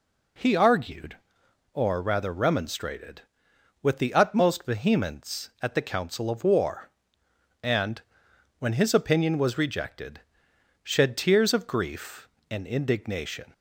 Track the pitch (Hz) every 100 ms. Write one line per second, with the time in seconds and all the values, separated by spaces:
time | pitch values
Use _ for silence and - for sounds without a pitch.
0 | _ _ _ - 254 180 214 226 - -
1 | - - _ _ _ _ _ - 110 90
2 | 92 101 95 85 131 143 80 - 76 69
3 | - - _ _ _ _ _ _ 143 -
4 | 127 151 202 214 180 - - 110 160 214
5 | 90 71 - - - _ 123 - - 95
6 | 87 - 113 117 185 185 85 - - _
7 | _ _ _ _ _ _ 120 117 101 113
8 | _ _ _ _ _ _ 120 117 220 -
9 | - 156 160 160 135 135 151 - 67 -
10 | 64 73 _ _ _ _ _ _ - -
11 | 131 120 - 202 220 233 - 120 80 76
12 | - - - _ _ 107 90 127 135 117
13 | - 92 73 - - _